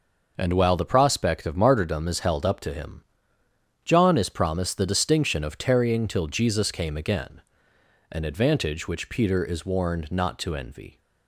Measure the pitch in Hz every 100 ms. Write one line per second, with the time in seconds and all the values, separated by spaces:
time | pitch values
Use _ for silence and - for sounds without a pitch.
0 | _ _ _ - 92 90 90 87 85 127
1 | 139 - 90 80 85 82 117 127 85 76
2 | 82 82 92 76 90 98 - 73 73 -
3 | _ _ _ _ _ _ _ _ - 165
4 | 185 151 92 - 85 82 90 - 92 -
5 | - 156 147 78 76 - - 127 120 113
6 | 110 101 82 - 117 104 101 - 80 76
7 | 78 98 62 - _ _ _ _ _ _
8 | _ 82 78 73 131 151 78 76 - 82
9 | - - 104 92 87 85 - 92 87 85
10 | 80 90 90 - 95 73 64 - 50 _
11 | _ _